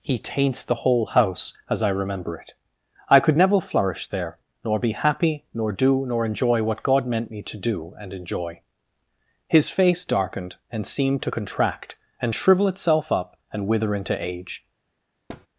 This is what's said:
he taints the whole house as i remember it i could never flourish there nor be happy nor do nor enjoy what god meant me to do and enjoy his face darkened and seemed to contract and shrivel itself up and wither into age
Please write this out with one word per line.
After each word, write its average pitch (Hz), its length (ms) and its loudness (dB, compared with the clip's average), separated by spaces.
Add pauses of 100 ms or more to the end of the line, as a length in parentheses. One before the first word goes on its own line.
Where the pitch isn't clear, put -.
he 131 140 0
taints 139 460 -2
the - 180 -2
whole 120 240 2
house 101 500 0 (140)
as 104 140 0
i 104 60 2
remember 98 460 -2
it - 200 -16 (520)
i 135 120 8
could 143 180 4
never 185 240 4
flourish 98 480 -2
there 90 320 -6 (240)
nor 107 160 0
be 113 140 0
happy 151 600 -2
nor 110 200 -2
do 135 320 2
nor 117 200 0
enjoy 113 380 0
what 110 200 -2
god 135 220 2
meant 117 240 -2
me 107 120 -10
to - 160 -12
do 95 420 -4
and 98 140 -10
enjoy 87 480 -6 (840)
his 156 240 4
face 180 360 2
darkened 92 500 -2 (160)
and 110 160 -4
seemed 135 360 0
to 123 80 -2
contract - 680 -4 (260)
and 117 140 0
shrivel 185 340 2
itself 156 420 0
up 92 280 -2 (160)
and 101 140 -4
wither 107 280 0
into 98 260 -4
age 90 440 -8 (920)